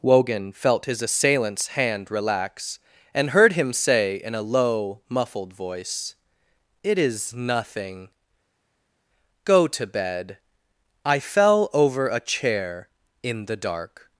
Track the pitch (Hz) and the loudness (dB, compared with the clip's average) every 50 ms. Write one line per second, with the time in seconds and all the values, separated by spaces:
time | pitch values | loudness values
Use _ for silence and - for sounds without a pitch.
0 | - 127 131 131 127 120 113 101 95 98 98 - - 135 120 - - 139 123 110 | 6 6 6 6 6 2 -4 -6 -6 -10 -12 -2 2 2 2 2 -2 -6 -6 -4
1 | 117 110 - - - 139 143 135 117 104 101 - - - - 143 131 117 107 101 | -4 -2 0 2 2 2 2 2 0 -2 -4 -6 -8 -4 -2 -2 -2 -2 -2 -4
2 | 98 - 107 104 101 107 104 95 92 98 _ - - - - - _ _ _ _ | -6 -6 -4 -2 -2 -2 -2 -2 -4 -8 _ -12 -12 -12 -12 -14 _ _ _ _
3 | _ _ _ 139 143 143 123 196 220 226 175 175 143 127 123 - - - 127 113 | _ _ _ -2 -2 2 6 6 6 6 6 0 -2 -2 -2 -2 2 2 4 4
4 | 104 98 98 98 - 113 113 110 107 110 120 131 127 120 113 110 104 98 101 - | 2 0 -2 -6 -8 -8 -8 -6 -6 -2 0 2 2 2 0 -2 -4 -6 -8 -12
5 | _ _ 123 127 120 - - 107 95 92 92 95 95 92 90 90 92 - - - | _ _ -4 -4 -4 -2 -6 -10 -10 -10 -12 -10 -10 -8 -8 -10 -10 -8 -8 -8
6 | - - - _ _ _ _ _ _ _ _ _ _ _ _ _ - 202 208 185 | -10 -12 -14 _ _ _ _ _ _ _ _ _ _ _ _ _ -4 -2 0 2
7 | 156 127 113 104 - - 117 120 123 123 123 117 110 - - 110 98 95 95 92 | 0 0 0 -4 -8 -8 -8 -6 -2 -2 -2 -2 -2 -4 -10 -10 -10 -10 -12 -16
8 | 92 92 _ _ _ _ _ _ _ _ _ _ _ _ _ _ _ _ _ _ | -18 -20 _ _ _ _ _ _ _ _ _ _ _ _ _ _ _ _ _ _
9 | _ _ _ _ _ _ _ _ _ - 196 185 170 156 - - 120 98 95 104 | _ _ _ _ _ _ _ _ _ 4 6 6 6 4 -2 -6 -8 -4 -4 -4
10 | 95 92 90 90 92 95 98 _ _ _ _ _ _ _ _ _ _ _ _ _ | -2 -2 -4 -6 -8 -10 -16 _ _ _ _ _ _ _ _ _ _ _ _ _
11 | _ 143 143 143 - - - 202 202 208 208 208 208 - - 147 147 139 127 135 | _ 0 0 0 0 0 2 4 6 6 6 4 2 2 4 4 4 4 4 0
12 | 135 127 113 120 _ - - - - 123 110 101 95 90 87 87 98 _ _ _ | -2 -2 -2 -4 _ -4 -6 -2 0 0 0 0 -2 -6 -8 -12 -14 _ _ _
13 | _ _ _ _ - 123 117 110 104 98 110 101 110 101 85 85 85 - _ - | _ _ _ _ -6 -6 -6 -6 -6 -6 -6 -4 -4 -4 -4 -4 -8 -10 _ -20
14 | - _ _ | -20 _ _